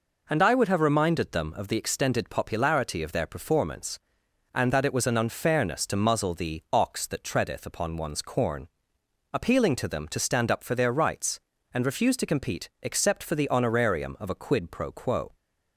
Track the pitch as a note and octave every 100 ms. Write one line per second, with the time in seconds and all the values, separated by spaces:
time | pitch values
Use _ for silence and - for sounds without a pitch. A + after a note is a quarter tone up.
0 | _ _ _ D#3 G3 B3+ G3+ F3+ D#3 D3
1 | D#3 D#3 G#2 E2+ D#2 F2 G2 A2+ - -
2 | C3+ A#2+ G2 - - A2 C#3 D#3 A#2+ E2+
3 | D#2 E2+ D#2 - - D#3 F2+ B1+ - -
4 | _ _ _ _ _ - B2+ C3+ C3+ B2+
5 | A#2+ A#2 A2+ - E3+ D#3 G2 - - G2+
6 | A2 A2+ F#2+ E2+ E2 D#2+ _ A#2+ F2+ -
7 | - - - B2+ E2+ C2 - - E2 E2
8 | D#2 D2+ - - G#2 C#2+ - _ _ _
9 | _ _ _ C#3 - C4 G#3+ B2 F#2+ D#2
10 | D#2 A#2+ - C3 A2+ G#2 - B2 B2 C3
11 | C#3+ - - - _ _ _ B2 B2+ -
12 | A#3+ B3 - D3 - F2 - _ A#2+ -
13 | G3+ G3 - D3+ C#3 B2 B2 A#2 A#2 E2
14 | C#2 C2+ F#2 F2+ - B2+ E2+ - C#2+ -
15 | - G2+ A1 _ _ _ _